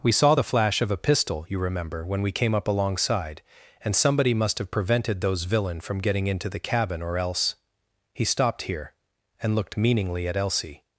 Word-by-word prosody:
"We 120 - +5
saw 145 +7 +7
the 140 -3 +4
flash 110 -5 +2
of 115 -4 0
a 100 - +1
pistol, 85 - +1
you 95 - -4
remember, 85 -3 -4
when 100 +2 -3
we 100 -1 -1
came 115 +1 +1
up 105 0 -1
alongside, 100 -4 0 0.4
and 105 - -1
somebody 140 +4 +4
must 110 -3 +1
have 95 - -6
prevented 110 -1 0
those 95 -3 0
villain 90 -4 -1
from 95 +3 -5
getting 100 -1 0
into 100 +1 -2
the 100 +1 -6
cabin, 110 -9 -1
or 85 +1 -3
else" 90 -1 0 0.6
He - - -2
stopped - - +1
here - - -7 0.5
and 110 -1 0
looked 110 -3 -3
meaningly 100 -6 +1
at 90 - -4
Elsie. 95 -6 -2
100 Hz, 195 wpm, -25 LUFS, 90-110 Hz, 0.6 s, saw